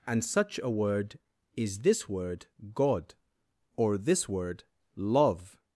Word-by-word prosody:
And 115 -1 +1
such 205 - +1
a 125 - -2
word 105 -2 -1 0.4
is 100 -4 -3
this 210 - +3
word 90 -3 -6 0.3
GOD 135 - +1 0.6
or 105 -3 +2
this 175 - +2
word 90 -3 -5 0.3
LOVE." 100 - +2
105 Hz, 125 wpm, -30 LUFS, 95-130 Hz, 0.6 s, this